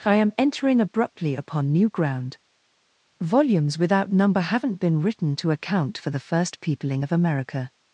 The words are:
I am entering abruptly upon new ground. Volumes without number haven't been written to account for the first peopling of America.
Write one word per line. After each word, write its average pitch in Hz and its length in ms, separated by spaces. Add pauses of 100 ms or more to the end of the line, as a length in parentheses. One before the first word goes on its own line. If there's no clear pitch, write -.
I 202 120
am 214 220
entering 269 440
abruptly 175 540
upon 143 360
new 190 180
ground. 131 480 (800)
Volumes 175 580
without 196 340
number 196 280
haven't 196 400
been 160 220
written 160 360
to 160 140
account 151 460
for - 120
the 139 100
first 170 400
peopling 139 440
of 143 100
America. 143 600 (220)